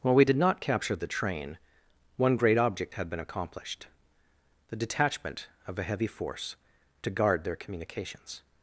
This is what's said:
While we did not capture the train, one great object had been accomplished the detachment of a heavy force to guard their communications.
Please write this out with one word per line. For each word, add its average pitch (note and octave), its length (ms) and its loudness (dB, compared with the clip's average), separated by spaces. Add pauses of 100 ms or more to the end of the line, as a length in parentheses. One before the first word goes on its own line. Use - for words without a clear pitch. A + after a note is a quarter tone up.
While B2+ 140 2
we C#3 100 10
did C3 120 4
not F3+ 240 2
capture A2+ 340 0
the E2 120 -6
train, D#2 500 -6 (600)
one B2+ 200 4
great A2+ 200 6
object A2 380 0
had E2+ 180 -6
been E2+ 80 -4
accomplished - 680 -8 (840)
the A2+ 60 -6
detachment - 720 -2 (180)
of F#2+ 120 -6
a F#2+ 40 -4
heavy G#2 240 -2
force - 480 -8 (480)
to G#2+ 80 -4
guard F#2+ 320 2
their F2 140 -4
communications. - 880 -10 (200)